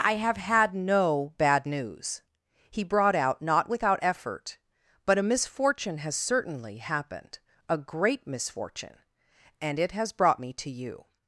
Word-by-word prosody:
'I 215 - +5
have 225 +2 0
had 220 -2 +4
no 180 -7 +1
bad 140 -2 +4
news,' 140 -7 -6 0.5
he 215 - -4
brought 200 0 +4
out 130 0 +1
not 160 +6 +2
without 215 -5 +2
effort, 180 0 -3 0.5
'but 195 0 +5
a 200 +2 +1
misfortune 250 - 0
has 150 -1 -3
certainly 150 - -2
happened, 145 +6 -6 0.3
a 165 - +2
great 200 - -1
misfortune... 130 -4 -7 0.6
and 150 0 -3
it 175 +1 +1
has 220 +1 -3
brought 175 -8 +4
me 125 0 -9
to 140 - -9
you. 125 -3 -11
175 Hz, 150 wpm, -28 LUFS, 145-210 Hz, 0.6 s, I